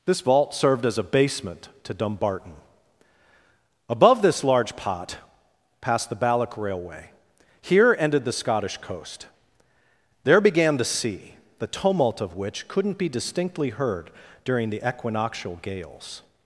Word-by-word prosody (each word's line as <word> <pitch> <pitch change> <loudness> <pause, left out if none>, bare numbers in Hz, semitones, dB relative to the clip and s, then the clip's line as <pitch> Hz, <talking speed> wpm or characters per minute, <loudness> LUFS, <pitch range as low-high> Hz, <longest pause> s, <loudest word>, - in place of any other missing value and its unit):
This 185 0 +1
vault 145 -1 +3
served 135 -3 +2
as 115 -2 0
a 110 - -1
basement 135 - -1
to - - -8
Dumbarton. 105 -5 -4 1.3
Above 170 - +6
this 195 - +3
large 125 -5 +2
pot - - -7 0.6
passed 115 0 -2
the - - -6
Balloch 120 -2 0
railway. 90 -6 -8 0.5
Here 225 +6 +6
ended 145 -4 +1
the 120 - -2
Scottish 110 -5 -2
coast. - - -13 1.0
There - - +7
began 170 -8 +4
the 115 - -1
sea, - - -3 0.2
the - - -5
tumult 190 - 0
of 90 -4 -6
which 100 +1 -7
couldn't 195 -1 -2
be 180 -3 -2
distinctly 175 -5 -4
heard 120 - -5 0.3
during 120 -4 -1
the 105 0 -7
equinoctial 115 -7 -5
gales. 95 -5 -12
120 Hz, 135 wpm, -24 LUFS, 105-155 Hz, 1.3 s, There